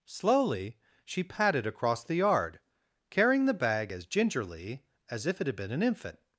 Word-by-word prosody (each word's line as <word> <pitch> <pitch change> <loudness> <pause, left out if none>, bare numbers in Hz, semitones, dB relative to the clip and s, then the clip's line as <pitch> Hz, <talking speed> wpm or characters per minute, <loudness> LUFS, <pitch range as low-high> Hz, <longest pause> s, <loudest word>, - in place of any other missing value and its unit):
Slowly 195 - +1 0.3
she 185 - -3
padded 190 - +1
across 120 +1 -1
the 165 - -3
yard, 200 +4 +2 0.5
carrying 255 +7 +5
the 270 - +4
bag 110 - -1
as 90 -2 -10
gingerly 115 - -2 0.2
as 120 +4 -6
if 185 +1 -1
it - - -2
had 135 - -2
been 100 +2 -8
an 165 - -1
infant. 245 -2 -2
135 Hz, 170 wpm, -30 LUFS, -, 0.5 s, carrying